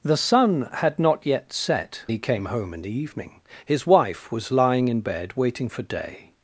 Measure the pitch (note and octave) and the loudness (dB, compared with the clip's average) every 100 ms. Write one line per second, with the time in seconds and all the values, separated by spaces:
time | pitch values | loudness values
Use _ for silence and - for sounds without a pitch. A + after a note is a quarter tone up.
0 | D3 D3+ - B3 A#3+ E3 A#2 - D#3+ D3 | 2 0 4 4 4 2 -2 -2 -2 2
1 | D#3+ D3+ D3 C3+ - - - C3 E2 - | 2 2 0 -2 -2 -6 -2 -2 -2 -12
2 | - A2 - A2 G2 A#2+ F#2+ E2 F#2+ A#2 | -6 -4 0 -2 -2 -4 -6 -8 -8 -6
3 | D3+ - - - _ - - C#3+ E3 F#3 | -8 -10 -14 -18 _ -20 -4 -2 6 4
4 | A2 F2 - A#2 - C3 B2+ B2+ B2 A#2 | 4 -6 -8 -8 -2 2 4 4 2 0
5 | G#2 E2+ F2+ - B2+ - B2 - G2+ E2+ | -2 -4 -6 -2 -2 -2 -8 -8 -8 -8
6 | D#2 - - _ | -8 -12 -20 _